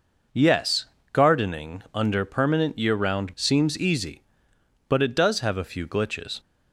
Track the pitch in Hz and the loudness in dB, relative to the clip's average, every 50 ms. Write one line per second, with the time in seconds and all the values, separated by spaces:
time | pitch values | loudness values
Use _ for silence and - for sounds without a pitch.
0 | _ _ _ _ _ _ _ 113 139 165 139 80 - - - - - _ _ _ | _ _ _ _ _ _ _ 2 4 4 4 2 0 -2 -4 -4 -4 _ _ _
1 | _ _ - 139 135 156 165 135 107 92 85 76 76 78 82 98 - - - 107 | _ _ 2 4 6 6 6 4 0 -2 -4 -6 -10 -10 -12 -14 -16 -8 -4 0
2 | 110 107 101 98 98 - - - 135 143 156 160 160 151 - 113 110 110 110 101 | 0 2 2 0 -2 -2 -2 -2 0 2 2 0 0 -2 -2 -2 0 0 0 0
3 | 101 95 95 98 98 95 - - - - 135 143 151 156 151 160 165 185 170 127 | 0 0 0 -2 -4 -6 -8 -6 -2 0 2 2 2 0 -2 -2 -2 0 0 -2
4 | 95 78 - - _ _ _ _ _ _ _ _ _ _ _ _ _ _ 135 135 | -4 -8 -12 -16 _ _ _ _ _ _ _ _ _ _ _ _ _ _ 0 0
5 | 139 123 120 156 165 208 214 - 123 110 95 95 87 - - 90 85 78 - 104 | 0 0 2 2 2 2 0 0 -2 -2 -2 -2 -6 -6 -8 -8 -8 -4 -2 -2
6 | 107 107 - - - - - - _ _ _ _ _ _ | -2 -2 -6 -12 -12 -12 -14 -14 _ _ _ _ _ _